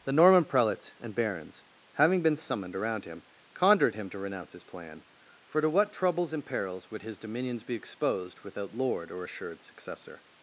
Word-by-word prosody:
The 135 - -2
Norman 175 +4 +8
prelates 125 -6 +1
and 115 -3 -8
barons, 100 -8 -3 0.3
having 170 +5 +4
been 160 -1 +4
summoned 100 - -5
around 110 +1 -2
him, 85 0 -11 0.3
conjured 195 +3 +5
him 105 -3 -7
to 100 - -9
renounce 95 -3 -7
his - - -14
plan; - - -13 0.4
for 155 - 0
to 155 - +3
what 205 +6 +3
troubles 175 -4 0
and 150 -3 -4
perils 95 -1 -4
would 110 - -8
his 110 -1 -8
dominions 120 +1 -5
be 120 - -3
exposed 90 -4 -3
without 100 +1 -8
lord 125 -10 -2
or 90 0 -6
assured - - -9
successor? - - -12
115 Hz, 185 wpm, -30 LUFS, 100-155 Hz, 0.4 s, Norman